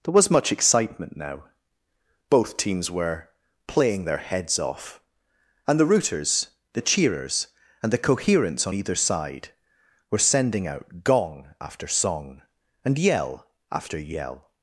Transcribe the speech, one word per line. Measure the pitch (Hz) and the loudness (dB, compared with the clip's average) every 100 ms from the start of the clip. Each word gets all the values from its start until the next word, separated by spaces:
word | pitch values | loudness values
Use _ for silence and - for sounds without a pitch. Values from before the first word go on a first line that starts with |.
There | - | 6
was | 196 196 | 6 6
much | 165 - | 4 2
excitement | 101 - 120 113 - 85 | 2 4 4 2 -6 -12
now. | - 73 69 - _ _ _ _ _ _ _ _ | -8 -10 -10 -14 _ _ _ _ _ _ _ _
Both | 135 107 - | 4 4 -4
teams | 104 92 85 | -2 -2 -4
were | 87 85 80 - _ _ _ - | -2 -2 -4 -10 _ _ _ -2
"playing | - 127 98 | 2 2 0
their | 85 73 | -2 -4
heads | - 92 82 - | -2 -6 -2 -2
off," | 69 - - - _ _ _ _ _ _ - | -2 -6 -14 -18 _ _ _ _ _ _ 0
and | 151 | 2
the | |
rooters, | 156 208 - 78 73 - - _ _ | 4 4 2 -4 -2 -2 -4 _ _
the | 113 | -6
cheerers | - - 147 78 67 - - _ _ _ | -2 2 2 0 -4 -6 -6 _ _ _
and | 113 | -2
the | 120 | 0
coherents | - 127 - 196 95 67 | 2 0 4 4 2 -2
on | 98 | -4
either | 98 95 | -4 -4
side | 90 - 87 73 65 - _ _ _ _ _ _ | -2 0 -2 -4 -10 -16 _ _ _ _ _ _
were | 107 | 0
sending | - 139 127 104 87 | 2 2 0 -2 -4
out | 71 - 87 | -8 -12 -4
gong | 90 131 85 71 69 _ | 2 2 2 -8 -20 _
after | 73 - - | -14 -12 -4
song, | - 98 78 69 67 _ _ _ _ | -2 -2 -4 -10 -18 _ _ _ _
and | 127 139 | -2 2
yell | 190 127 65 65 _ _ _ | 2 2 -2 -8 _ _ _
after | 73 - 80 | -8 -6 -10
yell. | 76 80 65 65 _ _ | -6 -8 -8 -10 _ _